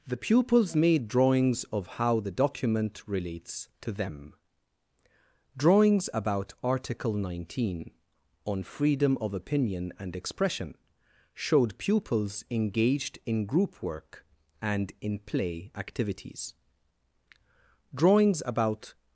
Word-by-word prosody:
The 125 -1 -3
pupils 235 - +4
made 155 -5 +4
drawings 130 +1 +4
of 100 -4 -5
how 120 -1 +1
the 100 -2 -5
document 110 -3 0
relates 90 -5 -6
to 115 - -5
them. 80 -8 -7 1.2
Drawings 195 +7 +6
about 100 -3 -2
article 125 -2 -1
nineteen. 90 -1 -4 0.5
on 100 -2 -3
freedom 145 +4 +2
of 105 -2 -3
opinion 95 - -2
and 95 -2 -8
expression, 95 - -3 0.6
showed 125 - +2
pupils 110 - -1
engaged 115 +4 0
in 110 -2 0
group 175 - 0
work 80 -2 -8 0.3
and 100 -3 -2
in 105 -1 -4
play 90 -5 -4
activities. - - -6 1.4
Drawings 195 +6 +6
about 110 -3 -2
110 Hz, 105 wpm, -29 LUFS, 100-140 Hz, 1.4 s, Drawings